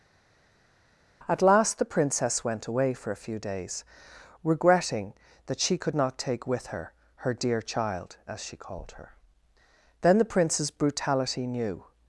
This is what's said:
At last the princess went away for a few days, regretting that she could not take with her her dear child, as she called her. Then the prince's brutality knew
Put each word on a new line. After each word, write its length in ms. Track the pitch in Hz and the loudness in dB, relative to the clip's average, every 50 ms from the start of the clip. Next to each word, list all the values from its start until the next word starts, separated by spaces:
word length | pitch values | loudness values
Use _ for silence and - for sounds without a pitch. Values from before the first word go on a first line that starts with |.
| _ _ _ _ _ _ _ _ _ _ _ _ _ _ _ _ _ _ _ _ _ _ _ _ - - | _ _ _ _ _ _ _ _ _ _ _ _ _ _ _ _ _ _ _ _ _ _ _ _ -2 -2
At 140 | 170 - | 2 4
last 360 | 185 190 196 214 220 - - - | 6 8 8 8 6 2 0 -2
the 80 | 240 | -4
princess 580 | - - 185 147 139 - - 139 120 - - - | 0 2 0 2 2 0 -2 -2 -2 -2 -2 -2
went 220 | 120 113 107 - | -4 -4 -4 -6
away 280 | - 113 127 135 131 123 | -4 0 0 2 0 0
for 180 | - - 113 | -4 -6 -6
a 100 | 101 - | -6 -6
few 160 | - - 110 107 | -6 -8 -8 -6
days, 460 | 104 107 98 95 90 - - - - _ - - - - - - - - - _ - | -6 -6 -6 -6 -6 -8 -10 -12 -12 _ -20 -20 -20 -20 -20 -20 -20 -20 -20 _ 0
regretting 680 | 160 165 151 - 175 180 180 165 - 135 110 98 104 - _ _ _ - _ _ | 0 0 4 6 6 6 6 2 -4 -6 -6 -6 -8 -14 _ _ _ -20 _ _
that 140 | - 135 - | -8 -4 -4
she 180 | - - 185 175 | 0 -2 0 0
could 180 | - 165 139 | -2 -2 0
not 240 | 151 135 131 - | 2 0 0 -2
take 300 | - - 143 120 107 - | -6 -4 -4 -4 -4 -2
with 200 | 123 127 117 - | -4 -4 -4 -4
her 260 | - - 90 82 - _ _ _ _ _ | -8 -8 -8 -8 -10 _ _ _ _ _
her 180 | _ - 131 120 | _ -4 -4 -2
dear 280 | - - 123 117 113 | 0 0 0 0 -2
child, 560 | 110 - - 127 113 107 95 87 - - - _ _ | -4 -4 -4 -2 -2 -2 -4 -6 -8 -12 -18 _ _
as 140 | - 107 104 | -14 -12 -12
she 160 | - - 117 | -12 -14 -14
called 360 | - - - 98 85 - - | -16 -14 -12 -12 -12 -12 -14
her. 220 | - - - - - _ _ _ _ _ _ _ _ _ _ _ _ _ _ _ _ _ | -16 -18 -20 -20 -20 _ _ _ _ _ _ _ _ _ _ _ _ _ _ _ _ _
Then 160 | - 170 185 | 4 6 6
the 140 | 220 233 226 | 6 4 4
prince's 380 | - 196 170 160 - - 151 143 | 4 2 2 2 0 -2 -4 -6
brutality 760 | _ _ 151 147 143 - - 151 139 131 131 127 - 135 127 | _ _ 0 0 0 0 -2 0 0 0 0 -2 -4 -4 -4
knew 380 | 123 123 120 117 104 87 - - - _ _ _ | -4 -2 -2 -2 -2 -4 -6 -10 -20 _ _ _